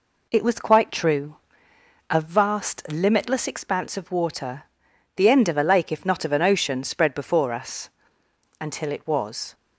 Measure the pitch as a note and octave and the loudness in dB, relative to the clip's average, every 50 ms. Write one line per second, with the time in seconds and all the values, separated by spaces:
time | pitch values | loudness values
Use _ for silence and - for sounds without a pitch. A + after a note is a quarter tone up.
0 | _ _ _ _ _ _ - A3 - A#3+ A3+ - - - A3 A3 - - - - | _ _ _ _ _ _ -2 0 0 0 -4 -4 2 4 4 4 4 2 -6 -2
1 | - D#3+ D3+ C#3+ C#3+ D3+ D3+ _ _ _ _ _ _ _ _ _ _ _ _ _ | 0 0 0 0 -4 -8 -14 _ _ _ _ _ _ _ _ _ _ _ _ _
2 | _ _ - D#3+ D#3 D#3+ E3+ G#3 G3+ G#3 G#3 G#3 - - - - - - D3+ D#3+ | _ _ -2 -2 -2 2 2 2 2 2 0 -4 -4 -6 -8 -8 -10 -8 -4 0
3 | F3+ G#3 A3 G#3 - - C4 B3 - - B3 - - - G3 F#3 F3 - - G3+ | 2 2 2 2 0 -2 -4 -4 -4 -6 -8 -10 -4 -4 -4 -4 -2 -6 -8 -10
4 | F3 _ F#3 F3 E3+ D#3+ - - - B2+ B2+ C#3 - _ _ _ _ _ _ _ | -8 _ -2 -2 -2 -2 -4 -6 -8 -8 -8 -10 -16 _ _ _ _ _ _ _
5 | _ _ _ - F#3 G#3+ C4+ C#4 A3 E3+ D3+ D3 D3 D#3+ G3 F#3 - - D#3+ - | _ _ _ 4 4 6 6 6 4 4 2 2 2 4 4 2 2 0 -8 -4
6 | - F#3+ F#3 - - C#3+ D3 D3 E3 G3 G3+ F3+ - - C3+ B2+ C3 - - - | -2 -4 -2 -2 -2 -2 0 2 4 2 2 2 0 -4 -4 -4 -4 -6 0 0
7 | E3 D3 - D3+ C3+ - F3 E3 C#3+ B2 A#2 B2 - - - - - - _ _ | 0 0 0 -4 -4 0 0 2 2 0 -4 -8 -8 -10 -12 -12 -14 -16 _ _
8 | _ _ _ _ _ _ _ _ _ _ _ _ D#3+ D3+ - - D#3+ D3 C#3+ - | _ _ _ _ _ _ _ _ _ _ _ _ -10 -10 -8 -6 -6 -6 -6 -8
9 | _ - D#3 C3+ G#2+ G#2+ A#2 - - - - _ _ _ _ | _ -2 -2 -2 -2 -4 -8 -12 -12 -12 -14 _ _ _ _